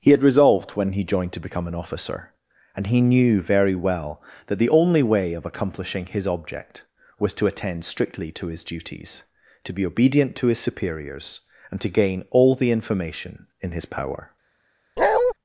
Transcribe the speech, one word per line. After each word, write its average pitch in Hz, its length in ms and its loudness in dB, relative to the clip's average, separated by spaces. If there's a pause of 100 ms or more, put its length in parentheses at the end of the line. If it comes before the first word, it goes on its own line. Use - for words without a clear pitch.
He 143 100 6
had 131 120 6
resolved 127 480 6
when 98 220 -2
he 98 100 -2
joined 90 300 -2
to - 60 -8
become 85 280 -6
an 85 80 -8
officer, - 580 -8 (420)
and 98 120 -6
he 123 140 2
knew 123 380 4
very 98 360 2
well 85 440 -4 (280)
that 101 100 -4
the 113 120 2
only 165 340 4
way 101 300 0
of 85 120 -10
accomplishing 92 640 -6
his 98 200 -4
object - 560 -8 (360)
was 104 160 -2
to 107 100 0
attend 90 400 -2
strictly - 460 -4
to - 160 -8
his 85 160 -8
duties, - 600 -8 (400)
to - 80 -8
be 95 120 -2
obedient 131 520 2
to 127 100 0
his 117 120 2
superiors, 78 840 -6 (280)
and 98 120 -8
to 107 80 -2
gain 95 420 2
all 131 240 6
the 123 160 0
information 98 760 -4 (120)
in 87 140 -6
his 80 120 -6
power. - 460 -8 (1160)